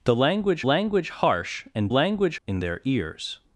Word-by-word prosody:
The 120 - +4
language 185 - +2
language 185 - +2
harsh - - -1
and 105 -1 -1
language 175 - +2
in 95 -4 -3
their 85 -1 -4
ears. 130 -5 -3
140 Hz, 150 wpm, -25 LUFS, 115-195 Hz, -, The